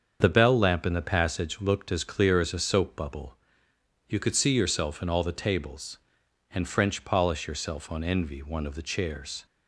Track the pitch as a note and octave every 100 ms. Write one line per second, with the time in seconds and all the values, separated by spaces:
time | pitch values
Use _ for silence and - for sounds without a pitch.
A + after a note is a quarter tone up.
0 | _ _ G2 A2+ A#2+ B2+ G2 E2+ F2+ F2
1 | - F#2 E2 - E2 - G2 G2 - F2
2 | - - G2 F2+ E2 F2+ - G2+ F#2+ -
3 | D2+ D2 C2+ _ _ _ _ _ _ _
4 | _ G#2 A#2 - C#3+ B2+ F2 - D#2 -
5 | F2+ E2+ E2+ E2 G#2+ F#2 C#2+ - - -
6 | _ _ _ _ _ F#2 F2+ - G2+ -
7 | - G2 F2 D#2+ - D2+ - D2+ - D#2+
8 | D#2+ F#2 D#2 C#2 C#2+ D#2+ D2 D2 - -
9 | E2+ C#2+ - - - _